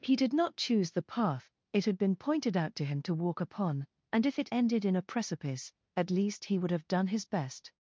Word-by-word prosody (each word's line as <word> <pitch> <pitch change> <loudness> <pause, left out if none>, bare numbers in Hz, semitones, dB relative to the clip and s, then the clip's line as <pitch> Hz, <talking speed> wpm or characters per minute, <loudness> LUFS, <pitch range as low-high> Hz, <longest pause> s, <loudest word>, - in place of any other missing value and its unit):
He 265 - +5
did 265 0 +2
not 335 +3 +2
choose 205 -9 +3
the 175 -1 -1
path, 175 - -1 0.2
it 205 -3 +3
had 210 -3 +2
been 195 -1 +3
pointed 270 - 0
out 155 -3 -1
to 150 - -2
him 145 0 -2
to 175 - -1
walk 170 +1 -1
upon; 170 -6 -2 0.3
and 225 +2 +4
if 280 +1 +1
it 285 - -1
ended 235 -3 +3
in 190 -2 +4
a 180 - +1
precipice, 155 - -4 0.2
at 180 0 +1
least 200 +3 0
he 200 -1 +1
would 180 -1 0
have 170 -2 -1
done 185 0 +2
his 215 0 -1
best. 160 -12 -5
190 Hz, 235 wpm, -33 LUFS, 170-225 Hz, 0.3 s, He